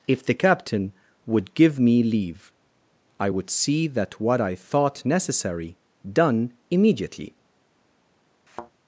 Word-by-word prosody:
If 130 - 0
the 125 - +2
captain 120 - +1 0.3
would 110 -4 -2
give 160 -3 +5
me 120 -1 +5
leave, 105 -8 -3 0.7
I 100 - 0
would 95 -1 -4
see 155 +3 +1
that 105 -7 -5
what 120 +2 +1
I 95 -5 -2
thought 140 +9 -1
necessary 95 - -2 0.3
done 120 -2 +2 0.2
immediately. 205 +4 0
120 Hz, 115 wpm, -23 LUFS, 100-145 Hz, 0.7 s, give